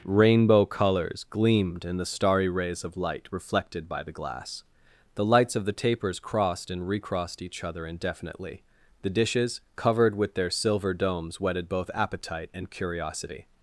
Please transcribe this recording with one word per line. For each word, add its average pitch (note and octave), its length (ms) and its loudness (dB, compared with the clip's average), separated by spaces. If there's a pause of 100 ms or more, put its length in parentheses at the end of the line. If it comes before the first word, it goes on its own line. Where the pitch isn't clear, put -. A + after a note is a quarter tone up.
Rainbow G#2+ 600 8
colors F#2+ 640 0
gleamed G#2 560 2
in F2+ 120 -4
the F2+ 100 -4
starry F#2+ 420 2
rays F2+ 340 -4
of F2 140 -10
light E2 340 -6
reflected F2 580 -4
by D2 120 -8
the D2+ 120 -12
glass; C2+ 500 -10 (520)
the G#2 100 0
lights A#2+ 320 4
of G#2 80 -2
the G2+ 80 -2
tapers A2 480 -4
crossed F#2 500 -2
and F2+ 160 -6
recrossed F#2+ 540 -4
each F2+ 240 -10
other E2+ 200 -8
indefinitely; E2+ 800 -8 (380)
the G2 80 -2
dishes A#2 500 0 (160)
covered A2+ 400 4
with G2+ 200 -2
their F2+ 140 0
silver G2+ 440 0
domes F2 480 -4
whetted F2+ 260 -2
both F#2 260 -4
appetite F2+ 600 -6
and F#2 180 -10
curiosity. E2 760 -8 (140)